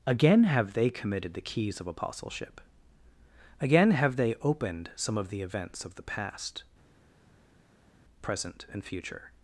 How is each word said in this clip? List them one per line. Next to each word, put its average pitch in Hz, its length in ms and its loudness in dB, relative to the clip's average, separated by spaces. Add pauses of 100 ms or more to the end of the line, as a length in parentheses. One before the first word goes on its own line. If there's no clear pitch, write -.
Again 151 380 8
have 123 280 2
they 117 160 2
committed 98 460 -4
the 95 60 -8
keys 107 380 -4
of 87 80 -8
Apostleship. - 720 -8 (1000)
Again 160 320 6
have 135 240 2
they 120 260 2
opened 98 540 -2
some 107 220 -2
of 95 120 -4
the 101 120 -6
events 92 440 -8
of 92 100 -14
the - 60 -16
past, - 640 -8 (1600)
present, - 520 -6
and 101 120 -8
future. - 460 -10 (140)